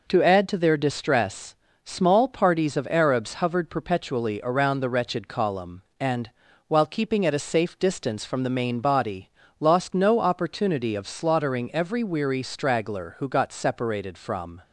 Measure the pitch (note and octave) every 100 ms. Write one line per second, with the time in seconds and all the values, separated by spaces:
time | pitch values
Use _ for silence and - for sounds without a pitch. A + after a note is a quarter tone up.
0 | _ F#3 D#3 F#3+ G3 F#3 E3 D#3 C#3+ -
1 | - C3 G2 - - _ _ _ - -
2 | F3 G3+ C4 - F#3 E3 D#3 D3 B2 E3
3 | D#3 B2 G#2+ - F3 F3+ E3 E3 - F3
4 | - B2+ A#2 G#2 B2 B2+ C#3 C#3 B2+ B2
5 | A#2+ B2 - - G#2+ F#2+ F2 F2 _ _
6 | C3+ A#2+ A#2 _ _ _ _ D#3 D#3 -
7 | A3 G#3+ F3 C#3+ - E3 E3+ - F#3 -
8 | B2+ G#2+ - C3 B2+ B2+ B2 A#2+ C#3 C#3
9 | A2+ F#2+ - _ _ _ D3+ F3 - F#3
10 | G3 A#3 F3+ F3+ E3+ - G3+ D3 A#2 G2+
11 | G2 - D#3+ D#3+ D3 B2 A#2+ D#3 E3+ A#3+
12 | A3 D#3+ C#3 C3 B2+ - C#3+ A#2+ G#2+ G2+
13 | E2+ - C#3 C#3+ A2+ - C#3 - A#2 G#2
14 | F#2+ F2 - G2 F2 F2 _